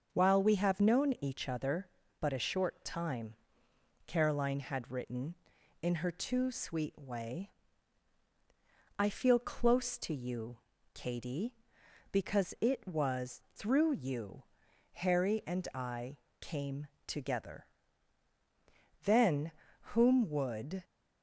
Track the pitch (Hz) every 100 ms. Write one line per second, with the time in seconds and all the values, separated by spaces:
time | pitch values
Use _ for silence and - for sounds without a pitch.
0 | _ 180 185 196 196 202 196 190 202 247
1 | 285 - 139 - - 123 135 165 196 _
2 | _ _ 147 131 - 190 185 _ - 175
3 | 170 123 110 110 _ _ _ _ _ _
4 | - 170 156 147 139 139 131 135 120 127
5 | - 123 143 175 _ _ _ _ 175 165
6 | 175 - - 254 254 - - 165 156 -
7 | 135 120 113 139 202 _ _ _ _ _
8 | _ _ _ _ _ _ _ _ _ -
9 | 208 - 254 240 - - 233 247 - -
10 | - 143 123 120 113 120 _ _ _ -
11 | 127 120 123 135 233 _ _ _ - -
12 | - 202 - 208 185 - 240 269 - 156
13 | 139 127 127 - _ - 208 269 320 226
14 | 127 123 101 110 - _ _ _ _ -
15 | 180 180 185 214 - 185 175 131 127 120
16 | 123 143 _ _ - 147 143 139 147 _
17 | - 151 131 123 - 76 - _ _ _
18 | _ _ _ _ _ _ _ _ _ _
19 | - 226 214 143 160 - - _ - 226
20 | 247 262 190 147 131 110 139 190 - _
21 | _ _